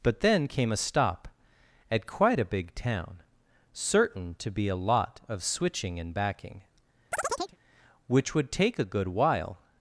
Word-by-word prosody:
But 120 Hz, -1 st, +2 dB
then 205 Hz, -8 st, +5 dB
came 125 Hz, -5 st, 0 dB
a 105 Hz, -, 0 dB
stop -, -, +1 dB, 0.6 s
at -, -, 0 dB
quite -, -, +4 dB
a -, -, +2 dB
big 90 Hz, -3 st, -5 dB
town, 95 Hz, -7 st, -5 dB, 0.5 s
certain 90 Hz, -3 st, +1 dB
to -, -, -5 dB
be 105 Hz, 0 st, -2 dB
a 95 Hz, -, 0 dB
lot 110 Hz, +7 st, +1 dB
of 105 Hz, -6 st, -7 dB
switching 165 Hz, -, -1 dB
and 85 Hz, 0 st, -9 dB
backing, 100 Hz, -1 st, -4 dB, 1.5 s
which 135 Hz, +5 st, +3 dB
would 150 Hz, -4 st, 0 dB
take 215 Hz, +5 st, +2 dB
a -, -, +2 dB
good 100 Hz, -2 st, -3 dB
while. 90 Hz, -, +1 dB
105 Hz, 155 wpm, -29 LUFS, 95-135 Hz, 1.5 s, then